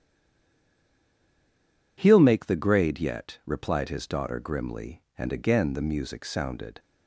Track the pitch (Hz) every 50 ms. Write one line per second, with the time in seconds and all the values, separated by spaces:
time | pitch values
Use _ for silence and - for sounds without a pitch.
0 | _ _ _ _ _ _ _ _ _ _ _ _ _ _ _ _ _ _ _ _
1 | _ _ _ _ _ _ _ _ _ _ _ _ _ _ _ _ _ _ _ -
2 | - 196 220 202 151 127 113 110 - - 98 78 98 101 104 101 87 78 73 82
3 | 82 69 60 55 - - - _ _ 65 76 69 - - 85 73 69 - 73 65
4 | - - - 73 69 60 62 60 64 - 76 69 62 60 57 55 55 60 - -
5 | _ _ _ - 60 64 69 62 - 113 117 113 90 73 65 71 73 78 76 73
6 | 67 - - - - - - 90 73 65 62 55 53 55 - - _ _ _ _
7 | _